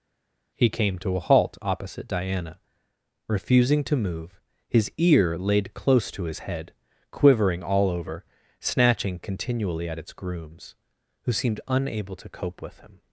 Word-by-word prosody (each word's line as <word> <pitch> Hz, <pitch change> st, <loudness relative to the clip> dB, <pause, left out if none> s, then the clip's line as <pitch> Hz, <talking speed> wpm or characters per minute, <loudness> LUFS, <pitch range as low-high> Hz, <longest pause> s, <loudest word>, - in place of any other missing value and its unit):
He 120 Hz, -, +3 dB
came 105 Hz, -4 st, -1 dB
to 95 Hz, -1 st, -2 dB
a -, -, 0 dB
halt 85 Hz, -, +4 dB
opposite -, -, -5 dB
Diana, 90 Hz, -1 st, -4 dB, 0.7 s
refusing 125 Hz, +7 st, +3 dB
to 150 Hz, -, +1 dB
move, 90 Hz, -4 st, -5 dB, 0.3 s
his 110 Hz, -3 st, +2 dB
ear 100 Hz, -, +5 dB
laid 100 Hz, +1 st, 0 dB
close 130 Hz, -5 st, +2 dB
to 95 Hz, -, -6 dB
his 80 Hz, -2 st, -5 dB
head, -, -, -7 dB, 0.4 s
quivering 105 Hz, -11 st, +5 dB
all 100 Hz, +2 st, +2 dB
over, 85 Hz, -2 st, -6 dB, 0.4 s
snatching 120 Hz, -7 st, +2 dB
continually 95 Hz, -4 st, -4 dB
at 80 Hz, 0 st, -6 dB
its 80 Hz, -, -11 dB
grooms, 85 Hz, -3 st, -10 dB, 0.5 s
who 125 Hz, -, -1 dB
seemed 110 Hz, -1 st, -1 dB
unable 115 Hz, -8 st, -2 dB
to -, -, -15 dB
cope -, -, -8 dB
with -, -, -12 dB
him. -, -, -23 dB
100 Hz, 145 wpm, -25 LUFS, 90-120 Hz, 0.7 s, ear